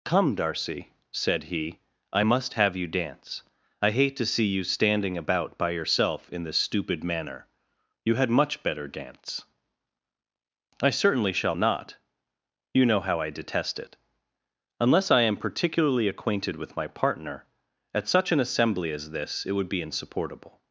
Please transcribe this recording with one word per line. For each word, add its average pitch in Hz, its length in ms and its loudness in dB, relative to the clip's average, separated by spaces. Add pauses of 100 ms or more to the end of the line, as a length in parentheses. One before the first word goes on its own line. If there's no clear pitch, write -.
"Come, 165 320 4
Darcy," 82 540 -4 (220)
said 82 340 0
he, 80 340 -6 (320)
"I 101 120 2
must 113 320 2
have 101 220 2
you 90 120 -2
dance. 80 540 -6 (400)
I 107 100 4
hate 135 240 2
to 117 100 0
see 110 200 0
you 95 180 0
standing 104 520 0
about 85 420 -2
by 87 120 0
yourself 85 640 -2
in 87 120 -4
this 80 140 -4
stupid 90 460 -2
manner. 80 440 -6 (560)
You 113 120 2
had 127 140 0
much 143 320 2
better 73 260 -4
dance." - 560 -12 (1400)
"I 135 80 6
certainly 123 440 2
shall 85 220 0
not. 98 420 -2 (760)
You 131 140 6
know 107 140 4
how 87 200 0
I 78 100 -2
detest - 500 -4
it, - 160 -14 (840)
unless 147 300 4
I 127 120 6
am 110 140 2
particularly 131 680 0
acquainted 98 500 -2
with 76 200 -10
my 78 100 -2
partner. 76 600 -4 (460)
At - 160 -2
such - 220 2
an 165 80 4
assembly 110 540 2
as 76 180 -8
this, 76 360 -6
it 98 60 -2
would 98 160 0
be 90 140 -2
insupportable. - 880 -8